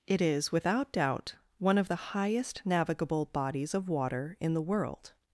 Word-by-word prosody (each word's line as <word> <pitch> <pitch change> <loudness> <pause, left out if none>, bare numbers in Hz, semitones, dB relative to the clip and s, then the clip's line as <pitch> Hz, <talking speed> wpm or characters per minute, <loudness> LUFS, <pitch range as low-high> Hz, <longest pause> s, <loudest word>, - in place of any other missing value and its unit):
It 195 0 +3
is, 150 -4 +2
without 185 +12 +1
doubt, - - 0 0.2
one 195 +1 +5
of 200 -2 +2
the 175 +4 -4
highest 220 +6 -1
navigable 165 -4 +1
bodies 140 +2 -3
of 190 -2 -1
water 140 - -2
in 160 0 0
the 160 - +1
world. 200 +6 -3
170 Hz, 170 wpm, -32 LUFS, 150-195 Hz, 0.2 s, one